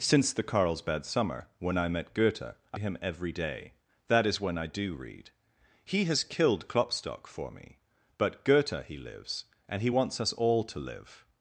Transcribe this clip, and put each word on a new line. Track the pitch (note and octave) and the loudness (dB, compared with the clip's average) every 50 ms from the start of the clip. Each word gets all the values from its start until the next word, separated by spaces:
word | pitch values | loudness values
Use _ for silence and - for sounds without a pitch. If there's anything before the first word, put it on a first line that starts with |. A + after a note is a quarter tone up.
"Since | - - D3+ C#3+ C3+ - - | 4 6 6 6 6 4 0
the | - | -4
Carlsbad | G#2+ - - G#2 F#2 E2+ E2 D#2 - - D#2 D#2 D2 | -4 0 2 2 4 2 0 -2 -2 -2 -2 -2 -4
summer | - - B2+ A2 F2+ C2 B1 - _ _ _ | -2 -2 -2 0 0 -4 -6 -10 _ _ _
when | F2+ F2+ F2+ | -2 0 0
I | F2+ F2 | 2 0
met | E2+ E2+ E2+ - - _ | 0 0 -2 -4 -4 _
Goethe, | G#2+ A2+ A2 G#2 - - A#1 - _ _ _ - | 2 2 2 2 0 -10 -12 -12 _ _ _ -8
I | G#2 | -6
him | G#2+ G2+ F2 - | -4 -4 -6 -4
every | - F#2+ D#2+ D#2+ F2+ F2 | -4 -6 -4 -4 -6 -6
day, | D#2+ F2 E2 D2+ C2+ G#1+ - - _ _ _ _ _ _ _ | -4 -4 -4 -4 -4 -8 -12 -16 _ _ _ _ _ _ _
that | _ A#2 A#2 G#2+ | _ 2 4 4
is | G#2+ G2 - | 2 -2 -2
when | G2+ F#2 F2 | -2 -4 -2
I | E2 E2 | -4 -6
do | D#2+ - G2+ G2+ F#2+ E2 | -6 -4 -6 -4 -4 -6
read. | C2 B1+ A1+ G1+ G1+ - - _ _ _ _ _ _ _ _ _ _ _ | -8 -12 -14 -16 -18 -20 -20 _ _ _ _ _ _ _ _ _ _ _
He | - F#3 G3+ G3+ | -4 -2 0 0
has | E3 D#3+ C3+ - | 0 0 -2 -2
killed | - - - E3 C#3 G#2+ E2 - - | -4 2 4 4 4 4 2 -2 0
Klopstock | - A#2+ B2 - - - - D#2 A#1 - - | 0 0 2 2 -2 -6 -6 -8 -8 -8 -14
for | - - - C#2+ B1+ | -14 -10 -8 -8 -8
me, | G1+ G1+ - - - _ _ _ _ _ _ _ _ | -10 -16 -20 -20 -20 _ _ _ _ _ _ _ _
but | - G#2 F#2+ - - _ | 0 0 0 0 -2 _
Goethe | C3+ C#3 D3 C#3+ - F2 C#2+ C2 | 6 6 6 6 2 -4 -8 -6
he | - D#2 | -10 -12
lives | C#2 B1 A#1 G#1+ G1+ G1+ - - - - _ _ _ _ - | -12 -12 -14 -14 -16 -12 -10 -12 -12 -12 _ _ _ _ -8
and | - G2 | -4 0
he | A2 B2 | 0 2
wants | A#2+ C3 C3 G#2 - - | 2 2 2 0 -2 -4
us | A2+ G2+ | -4 -4
all | - - A#2 A#2 A#2 A2+ G#2 | -2 0 2 2 4 2 0
to | - - D#2 | -2 -8 -8
live. | C2+ B1 A#1 G1+ G1+ - - - _ _ _ _ | -8 -8 -10 -12 -14 -18 -20 -20 _ _ _ _